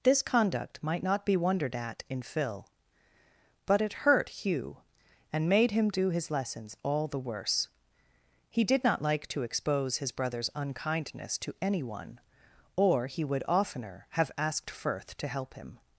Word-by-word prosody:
This 265 +2 +7
conduct 235 -7 +1
might 160 +3 -2
not 195 +2 +1
be 200 -2 +4
wondered 175 -8 +1
at 115 -2 -6
in 130 -1 -4
Phil; 125 - -4 1.0
but 200 +2 +5
it 215 -1 0
hurt 285 -2 +6
Hugh, 175 - -3 0.5
and 155 +2 +1
made 220 +3 +6
him 215 0 +3
do 190 -1 +1
his 170 -1 -2
lessons 115 -7 -4
all 150 +2 0
the 140 -2 -4
worse. 120 -5 0 0.8
He 230 0 +3
did 260 +4 +3
not 240 - +4
like 150 -1 0
to 140 - -3
expose 135 +2 0
his 140 -4 -3
brother's 120 -2 -2
unkindness 150 +2 -3
to - - -6
any 190 -4 0
one, 110 -4 -9 0.6
or 175 -10 +4
he 145 +4 -3
would 140 -2 -1
oftener 125 - -1
have 165 -4 +1
asked 155 +1 -1
Firth - - -5
to - - -4
help 135 -1 -5
him. - - -14
155 Hz, 165 wpm, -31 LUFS, 130-195 Hz, 1.0 s, This